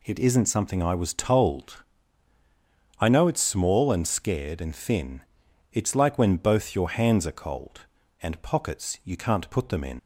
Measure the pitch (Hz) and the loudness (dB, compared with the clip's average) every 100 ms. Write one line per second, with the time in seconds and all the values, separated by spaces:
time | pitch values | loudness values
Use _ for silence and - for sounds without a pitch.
0 | - 101 127 123 104 107 101 95 85 90 | -6 0 2 4 2 0 -2 0 0 0
1 | 87 - - 127 101 67 - - _ _ | -2 -4 2 4 4 0 -12 -20 _ _
2 | _ _ _ _ _ _ _ _ _ _ | _ _ _ _ _ _ _ _ _ _
3 | 110 135 175 - - 98 90 101 143 92 | 4 6 4 2 -2 2 2 4 2 0
4 | 82 - - 80 71 82 82 80 - 107 | -2 -4 -4 -4 -6 -8 -8 -8 -4 -2
5 | 65 67 _ _ _ _ _ 113 - 135 | -4 -12 _ _ _ _ _ -6 -2 0
6 | 143 139 110 87 107 107 - 98 87 - | 0 4 2 4 4 2 0 -4 -2 0
7 | 117 107 80 - 78 65 67 - - _ | 2 2 0 -8 -10 -10 -12 -20 -20 _
8 | _ _ 85 78 - 156 - 73 - - | _ _ -8 -8 -4 -4 -4 -10 -10 -12
9 | - 87 - 104 - - - 85 67 62 | -10 -6 0 0 0 -6 -4 -4 -4 -10